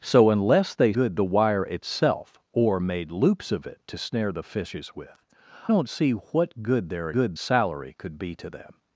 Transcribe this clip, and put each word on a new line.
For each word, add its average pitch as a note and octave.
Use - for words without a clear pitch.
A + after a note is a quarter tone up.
So, A2
unless A2
they A2+
good A2
the G2+
wire G2+
itself, -
or G#2+
made F2+
loops B2
of F#2
it -
to -
snare G#2+
the E2
fishes -
with, -
don't F#3
see C#3+
what D3
good A2
their E2+
good A2
salary E2
could D#2+
be F2
to -
them. -